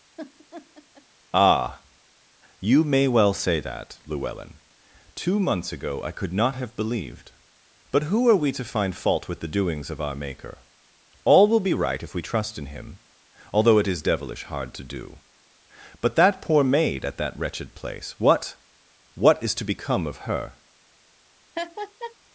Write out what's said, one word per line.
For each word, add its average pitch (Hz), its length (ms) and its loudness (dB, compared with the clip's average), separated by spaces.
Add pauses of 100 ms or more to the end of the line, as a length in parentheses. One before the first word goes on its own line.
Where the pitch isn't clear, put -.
(1300)
"Ah, 87 500 2 (760)
you 131 240 4
may 139 240 2
well 110 240 6
say 82 300 0
that, 57 440 -12
Llewellyn. 60 540 -6 (560)
Two 202 240 0
months 127 320 -2
ago 71 320 -6
I 80 80 -6
could 90 220 -6
not 120 220 2
have 127 200 -8
believed 107 560 -6 (580)
but 147 140 0
who 220 240 0
are 220 80 6
we 147 160 0
to 127 140 -8
find 98 280 0
fault - 360 0
with 85 100 -4
the 80 120 -6
doings 82 380 0
of 73 100 -8
our 71 160 -4
Maker? 69 480 -10 (600)
All 170 240 8
will 220 140 2
be 180 120 0
right 69 300 -2
if 80 100 -14
we 87 80 -2
trust - 360 -4
in 73 80 -8
Him, 62 340 -12 (540)
although 110 240 6
it 98 100 2
is 87 140 -2
devilish 73 420 -2
hard 67 300 -8
to - 100 -12
do. 62 360 -12 (800)
But 117 140 0
that 190 260 4
poor 151 220 4
maid 127 420 0
at 69 100 -4
that 71 220 -4
wretched 73 360 -6
place - 440 -10
what 135 380 0 (580)
what 135 280 4
is 113 120 -2
to - 100 -6
become 98 420 -2
of 73 220 -8
her?" 65 280 -4 (1800)